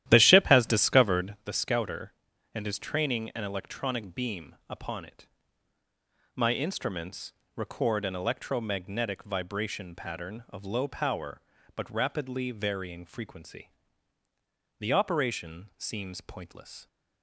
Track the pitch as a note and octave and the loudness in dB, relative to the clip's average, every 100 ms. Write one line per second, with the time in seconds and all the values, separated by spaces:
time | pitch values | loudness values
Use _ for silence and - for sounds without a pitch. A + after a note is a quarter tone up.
0 | - A#2+ - F#3+ - C3 A2+ A2 - C3+ | 8 8 10 8 10 6 8 2 6 6
1 | A2 F2+ F#2 G#2 - - - A#2+ G2 E2+ | 6 2 0 -8 -6 -6 0 -2 -2 -6
2 | F#2+ _ _ _ _ A2+ G#2 - - D#3 | -10 _ _ _ _ -6 -6 -6 -4 -2
3 | D3+ A#2+ A2+ A2+ G2+ G2 - - C3+ B2 | 0 -2 -4 -6 -4 -4 -6 -4 -2 -2
4 | G2+ G#2+ B2 F#2+ D#2 E2+ - G#2+ - G#2+ | -6 -6 -4 -4 -10 -20 -14 -10 -6 -8
5 | E2 - - _ _ _ _ _ _ _ | -10 -18 -20 _ _ _ _ _ _ _
6 | _ _ _ - A#2 A#2 D#3+ - A#2 F2+ | _ _ _ 0 2 2 -2 -4 -4 -4
7 | E2+ - - _ _ - G#2+ - B2 G#2+ | -6 -10 -14 _ _ -8 -8 0 0 2
8 | G2+ F#2 G2 B2 - B2+ A2 G2 F#2 G#2 | -2 -2 -2 -4 -4 -4 -2 -4 -4 -4
9 | A2 G2 G2 F#2+ F2+ G2+ G#2+ - F2+ F2 | -4 -6 -4 -4 -4 -4 -4 -6 -10 -10
10 | F2+ E2+ F2+ A2 A#2+ G2+ G2 A2+ C#3 - | -10 -8 -8 -10 -12 -10 -4 -2 -2 -2
11 | C#3+ G2 D2 - _ _ - - - G#2+ | -2 -2 -6 -10 _ _ -14 -10 -6 -2
12 | C3 - C3 B2+ B2+ A2 G#2 G2 F#2 F2 | -2 -2 -4 -4 -6 -2 -2 -2 -6 -10
13 | F2 - A2+ - D#2+ - - _ _ _ | -10 -8 -8 -10 -16 -18 -20 _ _ _
14 | _ _ _ _ _ _ _ _ A2 D#3 | _ _ _ _ _ _ _ _ 2 2
15 | G#3 E3 B2+ - E2 E2 G#2 _ - G#2+ | 4 2 0 -2 -8 -12 -14 _ -8 -6
16 | F#2+ F#2 - - F2+ - - - - _ | -6 -10 -12 -14 -12 -16 -18 -20 -20 _
17 | _ _ | _ _